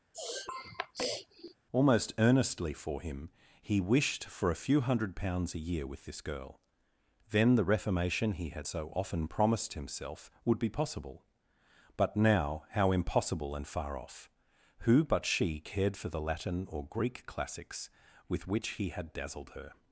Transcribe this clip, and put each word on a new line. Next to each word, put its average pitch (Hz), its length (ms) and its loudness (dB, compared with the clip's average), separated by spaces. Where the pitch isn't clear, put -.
Almost 127 460 4
earnestly 110 560 4
for 71 260 -6
him 73 300 -8
he 104 180 2
wished 113 440 2
for - 260 -2
a 82 120 -2
few 143 200 4
hundred 110 340 -2
pounds 90 380 -2
a 82 60 -6
year 78 260 -2
with 67 200 -10
this - 140 -10
girl; 69 420 -8
then 113 240 6
the 110 100 6
reformation 98 680 2
he 87 180 -4
had 76 180 -8
so 76 300 -6
often 85 340 -2
promised - 460 0
himself 69 560 -10
would 117 140 4
be 113 100 0
possible, 71 560 -6
but - 180 2
now 92 580 4
how 98 180 4
impossible 87 640 0
and 71 120 -6
far 71 300 -4
off! - 320 -14
Who 127 220 6
but 98 220 0
she 80 340 0
cared 98 380 0
for - 120 -6
the 80 120 -4
Latin 87 480 -2
or 73 160 -6
Greek 113 400 -4
classics - 640 -10
with 85 180 -2
which 107 300 -2
he 95 120 -2
had 85 220 -8
dazzled 71 440 -10
her? 71 180 -14